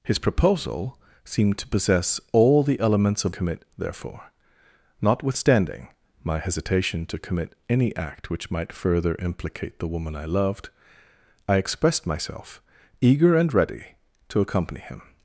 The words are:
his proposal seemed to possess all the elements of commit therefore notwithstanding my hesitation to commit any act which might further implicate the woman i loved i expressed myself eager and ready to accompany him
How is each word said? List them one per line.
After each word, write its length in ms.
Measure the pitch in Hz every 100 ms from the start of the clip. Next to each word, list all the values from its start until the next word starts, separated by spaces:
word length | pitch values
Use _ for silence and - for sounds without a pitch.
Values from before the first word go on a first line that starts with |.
his 160 | - 107
proposal 800 | - - 175 185 - 62 104 - _ _
seemed 340 | - - 104 98
to 80 | -
possess 520 | 104 - 90 87 - _
all 320 | 113 120 147
the 160 | 143 135
elements 440 | 110 104 101 104
of 100 | 92
commit 360 | - 87 80 _ -
therefore 540 | 87 - 62 - - _ _ _ _ _ _ _
notwithstanding 880 | 104 117 135 127 - 120 87 50 - _ _ _
my 160 | 80 80
hesitation 680 | 95 85 - 95 - 85 82
to 120 | -
commit 360 | - 87 80 _ -
any 260 | 123 120 -
act 320 | 80 - -
which 220 | 82 -
might 200 | 85 82
further 440 | - 92 87 85
implicate 640 | 80 90 87 - - - _
the 80 | 82
woman 280 | 82 80
i 100 | 76
loved 440 | 78 92 98 101 - _ _ _ _ _ _ _ -
i 80 | 98
expressed 500 | 95 - 160 - 85
myself 540 | 76 - 73 - - _ _ _ _
eager 340 | 123 143 170
and 180 | 165 170
ready 420 | 113 82 55 - _ _ _ _
to 120 | 107
accompany 380 | 98 98 85 -
him 220 | - 62 - _